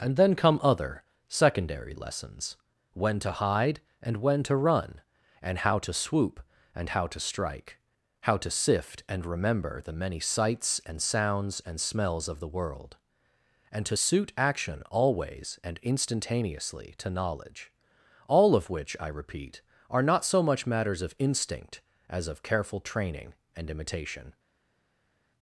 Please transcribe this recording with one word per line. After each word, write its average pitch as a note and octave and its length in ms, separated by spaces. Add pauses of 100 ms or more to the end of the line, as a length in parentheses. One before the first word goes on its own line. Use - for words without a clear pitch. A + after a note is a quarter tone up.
And B2+ 140
then F#3+ 200
come D#3 280
other, D#2+ 400 (240)
secondary D#2+ 640
lessons, - 640 (360)
when G#2 260
to G2 140
hide G#2+ 480 (200)
and A#2 160
when C#3+ 260
to C#3 120
run; C#3 460 (420)
and F2+ 160
how G#2 180
to F2+ 160
swoop - 500 (300)
and E2+ 160
how F#2 160
to E2 140
strike; - 600 (420)
how A2 160
to - 120
sift - 580
and F#2 200
remember F2 520
the - 140
many F2 260
sights - 680
and D#2+ 120
sounds G2+ 600
and E2 200
smells F2+ 480
of D#2 120
the E2 80
world, D2+ 500 (760)
and G#2+ 140
to - 100
suit F#3 440
action B2+ 520
always A#2 720
and E2+ 180
instantaneously A#2 1160
to - 120
knowledge, F2+ 640 (520)
all F3+ 300
of F#2+ 140
which, D#2 320
I D#2+ 60
repeat, D2 520 (300)
are B2+ 120
not D#3+ 220
so F#3 180
much D3 240
matters G#2+ 360
of F2 180
instinct - 600 (260)
as F2 200
of D2+ 140
careful G#2 380
training E2+ 540 (200)
and E2 160
imitation. D#2 640 (1120)